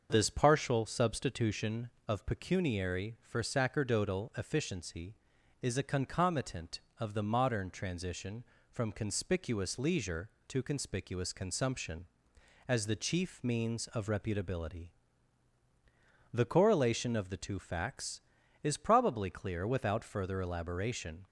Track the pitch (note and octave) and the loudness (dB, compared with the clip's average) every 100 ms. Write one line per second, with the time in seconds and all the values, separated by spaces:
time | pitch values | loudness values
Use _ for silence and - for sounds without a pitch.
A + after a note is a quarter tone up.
0 | _ A2+ G2+ - D3 D3+ - A#2 A2 - | _ 4 4 6 6 6 4 0 0 2
1 | A#2 - C3+ - A2 - A2 A2+ A#2+ _ | 0 2 -4 0 0 0 -4 -4 -8 _
2 | - G#2 - A#2+ - F#3 E3+ G#2 F#2 F#2 | -6 -4 -2 -6 0 0 2 0 0 -2
3 | G#2 A#2 - - - C#3 C3 - B2+ A2 | -4 -10 -6 -4 0 0 0 0 2 2
4 | G2+ F#2+ A2+ - - D#3 - F#2+ - E2 | 2 0 -4 -8 -2 -2 -2 -8 -8 -10
5 | F2 - _ _ _ _ B2+ A#2+ C3+ C#3 | -10 -14 _ _ _ _ -2 -2 0 0
6 | C3 - F3+ D#3 - F2 E2 - _ - | 0 2 2 2 -4 -8 -10 -12 _ -6
7 | A2 G#2+ G#2 A#2 C3 A2 F#2 - G2 F2 | -4 -2 2 2 2 0 -4 -4 -6 -4
8 | F2+ E2+ F#2+ A2 - - _ - A2 - | -4 -6 -8 -10 -12 -20 _ -4 -4 -2
9 | G#2+ - - F#3 - G#2+ F#2 - C#3+ F3+ | -4 -4 0 -2 0 -2 -2 0 0 0
10 | G2 E2 - _ - C3 - C#3 - G2 | 0 -4 -6 _ -4 -4 -2 -4 -2 -6
11 | - F#2 F2+ - F#2 - C3 B2+ - E2 | -4 -6 -4 -4 -6 -2 -2 -2 -6 -8
12 | F2 _ _ - - - - A#2+ G#2 G#2+ | -12 _ _ -20 -20 -16 0 0 2 -2
13 | - E3 F#3 - B2 A#2 A2+ A2+ - A#2+ | 0 0 0 -2 0 0 0 -2 -2 -4
14 | G#2 G#2 A2+ G2+ F#2 F2 D#2+ E2+ E2+ _ | 0 0 0 -2 -2 -4 -4 -8 -12 _
15 | _ _ _ _ _ _ _ _ _ _ | _ _ _ _ _ _ _ _ _ _
16 | _ _ - A2+ A#2+ D#3+ G#3+ F#3 A#2+ A2+ | _ _ -4 0 4 6 8 8 4 4
17 | B2 A#2 F#2+ F#2+ - G2 - E2+ G#2 - | 2 0 -2 -6 -4 -6 -4 -4 -4 -6
18 | - - _ _ _ _ D3+ C#3+ - A#3 | -10 -10 _ _ _ _ -4 -2 6 6
19 | A#3+ A#2 F#2+ - G2 F2 G2+ C3 G#2+ G#2+ | 6 0 -4 -4 -4 -2 0 0 2 0
20 | - G#2+ F#2 F#2+ F2+ E2+ E2+ F2 G#2+ - | -2 -4 -2 -2 -2 -2 -2 -2 -2 -2
21 | E2+ E2 F#2+ | -8 -10 -14